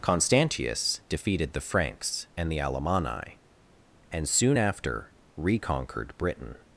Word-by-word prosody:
Constantius 125 - +3
defeated 85 -7 -1
the - - -4
Franks - - -1
and 85 -1 -3
the 75 -2 -2
Alemanni, 75 +6 -2 0.7
and 80 -3 -3
soon 130 +4 +6
after 105 -3 -1 0.2
reconquered 80 - -2
Britain. - - -5
85 Hz, 105 wpm, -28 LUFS, 75-105 Hz, 0.7 s, soon